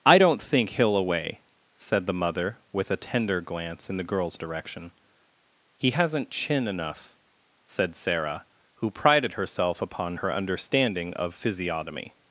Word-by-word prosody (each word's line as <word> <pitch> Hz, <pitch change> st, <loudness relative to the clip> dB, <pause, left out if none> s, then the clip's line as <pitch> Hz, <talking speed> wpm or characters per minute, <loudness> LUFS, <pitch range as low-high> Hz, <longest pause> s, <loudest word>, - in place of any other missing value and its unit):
"I 175 Hz, -, +12 dB
don't 180 Hz, -5 st, +8 dB
think 120 Hz, -9 st, +2 dB
he'll 105 Hz, -1 st, +4 dB
away," 90 Hz, -5 st, 0 dB, 0.4 s
said -, -, -1 dB
the 100 Hz, -, +1 dB
mother, 85 Hz, -2 st, -2 dB
with -, -, -2 dB
a -, -, +2 dB
tender 105 Hz, -7 st, -1 dB
glance 85 Hz, 0 st, -8 dB
in 95 Hz, -, -4 dB
the 95 Hz, -2 st, -4 dB
girl's 90 Hz, -5 st, -2 dB
direction. 80 Hz, +1 st, -9 dB, 0.8 s
"He 130 Hz, -, +3 dB
hasn't 155 Hz, -2 st, +1 dB
chin 135 Hz, -7 st, 0 dB
enough," 80 Hz, -6 st, -7 dB, 0.5 s
said 85 Hz, -2 st, -1 dB
Sarah, 75 Hz, -3 st, -2 dB, 0.3 s
who 110 Hz, -1 st, -3 dB
prided 150 Hz, +7 st, +5 dB
herself 90 Hz, -1 st, -1 dB
upon 85 Hz, -1 st, -4 dB
her 95 Hz, -, -1 dB
understanding 95 Hz, -1 st, 0 dB
of 90 Hz, -1 st, -3 dB
physiognomy. 90 Hz, -6 st, -4 dB
90 Hz, 145 wpm, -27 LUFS, 85-115 Hz, 0.8 s, I